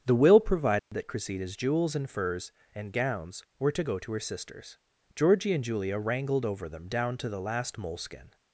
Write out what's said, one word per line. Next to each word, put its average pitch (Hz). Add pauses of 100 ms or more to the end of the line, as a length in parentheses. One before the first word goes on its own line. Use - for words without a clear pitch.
The 127
will 160
provided 143
that 98
Cressida's 95
jewels 156
and 139
furs 90 (220)
and 104
gowns 107 (160)
were 143
to 175
go 113
to -
her 110
sisters. - (360)
Georgie 190
and 151
Julia 104
wrangled 127
over 95
them 80
down 120
to 127
the 101
last 113
moleskin. 85 (240)